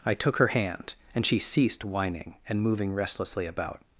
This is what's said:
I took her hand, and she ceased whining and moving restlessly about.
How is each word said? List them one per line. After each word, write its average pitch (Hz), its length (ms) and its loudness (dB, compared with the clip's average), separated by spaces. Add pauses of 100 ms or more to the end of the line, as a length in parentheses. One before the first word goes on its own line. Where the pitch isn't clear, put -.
I 107 100 2
took - 220 0
her 127 100 6
hand, 101 480 -2 (200)
and 117 120 0
she - 140 4
ceased - 460 2
whining 95 520 -4 (120)
and 104 140 0
moving 107 300 0
restlessly 98 540 -2
about. 85 340 -6 (200)